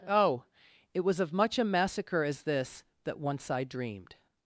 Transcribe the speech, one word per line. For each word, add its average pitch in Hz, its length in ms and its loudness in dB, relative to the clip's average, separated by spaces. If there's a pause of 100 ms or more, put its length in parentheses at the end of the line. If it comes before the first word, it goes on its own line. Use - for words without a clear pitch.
Oh! 196 380 4 (480)
it 185 80 0
was 180 180 2
of 170 120 0
much 208 280 2
a 240 40 2
massacre 185 600 0
as 143 200 -2
this 139 400 -2 (200)
that - 160 -8
once 143 320 -4
I 131 120 -2
dreamed." 120 520 -8 (300)